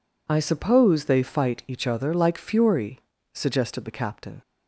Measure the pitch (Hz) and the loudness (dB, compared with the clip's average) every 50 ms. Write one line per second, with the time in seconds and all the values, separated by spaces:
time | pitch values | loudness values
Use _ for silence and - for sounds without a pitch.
0 | _ _ _ _ _ - 151 156 147 - 160 147 - 185 240 262 254 208 165 151 | _ _ _ _ _ -2 -2 0 0 -2 -4 -4 0 4 4 6 6 6 4 2
1 | 151 - 135 131 127 - - 156 135 127 120 - _ - 127 - - 127 117 113 | 2 2 2 2 2 0 -2 0 0 0 -2 -4 _ -12 -10 -6 -4 -4 -2 -2
2 | 131 147 170 175 170 170 170 - - - - 220 233 226 190 135 107 104 131 _ | -2 -2 0 2 2 0 0 -2 -8 -2 0 2 4 4 2 0 -2 -6 -8 _
3 | _ _ _ _ _ _ _ - - 139 120 135 120 - - 123 104 117 - - | _ _ _ _ _ _ _ -4 -4 0 0 0 -2 -2 -4 -10 -10 -10 -8 -6
4 | 123 104 101 _ - 104 107 107 _ _ _ _ _ | -6 -6 -6 _ -16 -16 -16 -16 _ _ _ _ _